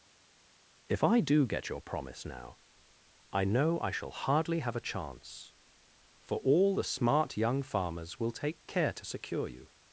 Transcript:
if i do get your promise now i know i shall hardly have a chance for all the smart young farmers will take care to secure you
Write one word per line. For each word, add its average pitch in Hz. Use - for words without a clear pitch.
if -
i 214
do 147
get 85
your 71
promise 67
now 62
i 98
know 139
i 98
shall -
hardly 160
have 120
a 117
chance -
for -
all 185
the 123
smart 131
young 120
farmers 87
will 117
take -
care 156
to -
secure -
you 64